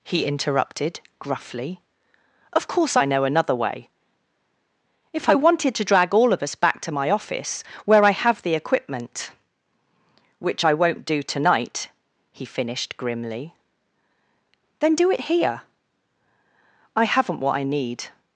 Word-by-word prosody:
he 175 - -1
interrupted 145 +2 -2 0.2
gruffly. 140 +4 -7 0.7
"Of - - +1
course 330 -6 +1
I - - +5
know 135 0 +1
another 145 +5 +2
way, - - -4 1.2
if 315 - -3
I - - +8
wanted 310 -4 +3
to 215 - -1
drag 190 -1 +4
all 235 0 +6
of 185 - -1
us 145 0 -4
back 170 +2 +1
to 165 - -6
my 140 +1 -1
office, - - -3 0.2
where 215 0 +7
I 205 - +8
have 235 +3 +1
the 170 -2 0
equipment! 140 - -4 1.1
which 170 - -2
I 155 -2 +5
won't 170 +1 +1
do 155 -2 -1
tonight," 140 +1 0 0.4
he - - -11
finished 125 0 -5
grimly. 120 +5 -7 1.3
"Then 310 +1 +3
do 355 +3 +4
it - - -2
here." 340 +1 0 1.3
"I 225 - +4
haven't 215 - +1
what 135 0 +1
I 140 - -2
need." 135 -4 -4
165 Hz, 140 wpm, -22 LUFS, 140-225 Hz, 1.3 s, I